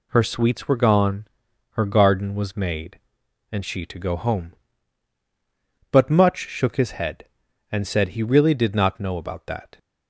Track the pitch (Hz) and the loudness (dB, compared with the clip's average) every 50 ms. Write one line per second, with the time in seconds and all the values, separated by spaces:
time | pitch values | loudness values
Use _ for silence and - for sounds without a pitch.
0 | _ _ - 120 110 - - - 117 120 120 - - - 139 117 123 113 104 104 | _ _ 0 0 0 2 -2 0 0 0 0 -2 -4 -4 -2 2 4 4 4 4
1 | 101 98 98 101 104 _ _ _ _ _ _ _ _ _ _ - 107 101 104 110 | 2 0 -2 -6 -12 _ _ _ _ _ _ _ _ _ _ -4 -4 0 4 4
2 | 101 98 98 92 101 98 101 101 101 98 - 101 98 87 80 78 80 85 - _ | 6 6 4 2 -2 -6 -4 -6 -6 -6 -4 -6 -4 -4 -4 -6 -8 -14 -18 _
3 | _ _ _ _ _ _ _ _ _ _ - 101 92 - - 95 80 _ - 92 | _ _ _ _ _ _ _ _ _ _ -8 -8 -8 -6 -8 -8 -10 _ -12 -8
4 | 90 92 87 82 - 117 113 95 82 85 _ _ _ _ _ _ _ _ _ _ | -4 -4 -4 -2 -2 -2 -2 -2 -6 -10 _ _ _ _ _ _ _ _ _ _
5 | _ _ _ _ _ _ _ _ _ _ _ _ _ _ _ _ _ _ - 135 | _ _ _ _ _ _ _ _ _ _ _ _ _ _ _ _ _ _ 4 4
6 | 127 - 151 170 190 175 - - - - - - - 120 - - 127 - - - | 4 6 4 4 4 4 2 -2 -14 -12 -4 -4 -4 -2 0 -2 -2 -2 -2 -6
7 | 85 78 71 _ - _ _ _ _ _ _ _ _ _ - 104 101 - - 104 | -6 -6 -6 _ -18 _ _ _ _ _ _ _ _ _ -6 -6 -6 -2 0 0
8 | 98 85 87 113 110 113 127 143 147 160 151 120 120 107 98 107 98 95 - - | 0 0 -2 -6 -2 4 4 4 4 4 2 2 0 0 2 2 2 0 0 -2
9 | 98 95 92 87 85 85 82 85 _ - 78 - - _ - _ _ _ _ _ | -6 -4 -4 -6 -6 -10 -12 -10 _ -10 -10 -10 -12 _ -20 _ _ _ _ _
10 | _ | _